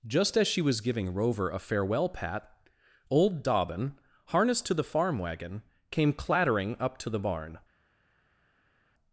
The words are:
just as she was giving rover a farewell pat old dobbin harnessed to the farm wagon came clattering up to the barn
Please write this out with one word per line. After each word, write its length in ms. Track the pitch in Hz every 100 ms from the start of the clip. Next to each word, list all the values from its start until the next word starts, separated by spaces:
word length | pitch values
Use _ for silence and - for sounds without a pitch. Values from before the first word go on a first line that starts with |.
just 300 | 113 143 202
as 120 | 226 202
she 140 | -
was 200 | 147 113
giving 320 | 110 117 92
rover 360 | 92 113 107 92
a 100 | 85
farewell 500 | - 104 98 117 180
pat 600 | - 85 101 - _ _ _ _ _ _
old 320 | 139 202 165
dobbin 560 | 131 107 87 82 135 - _ _ -
harnessed 380 | 170 233 240 -
to 80 |
the 100 | 165
farm 360 | 143 156 185 123
wagon 440 | 87 82 85 104 - _ _
came 220 | - 147
clattering 640 | - - 170 165 107 98 117
up 180 | 131 -
to 100 | -
the 100 | 107
barn 400 | 101 82 80 80 _ _ _ _ _ _ _ _ _ _ _ _ _ _ _